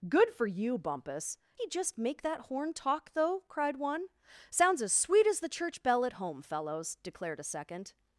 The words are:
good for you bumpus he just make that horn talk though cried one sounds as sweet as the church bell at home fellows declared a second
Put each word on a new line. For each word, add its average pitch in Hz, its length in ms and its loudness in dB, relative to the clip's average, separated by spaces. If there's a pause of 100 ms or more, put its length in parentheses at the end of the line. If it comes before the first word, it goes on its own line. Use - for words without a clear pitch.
good 440 240 6
for 233 140 0
you 214 300 -2
bumpus 147 600 -6 (180)
he 466 120 -6
just - 300 -4
make 247 240 -2
that 320 200 -4
horn 285 320 -4
talk - 400 -2
though 339 360 0
cried 294 280 -2
one 294 300 -4 (440)
sounds 349 320 4
as 202 100 -2
sweet 415 340 6
as 415 140 2
the 330 80 -4
church - 340 -6
bell 247 220 2
at 247 100 -4
home 165 280 -6
fellows 156 600 -6
declared 165 380 -8
a - 20 -12
second 175 520 -10 (240)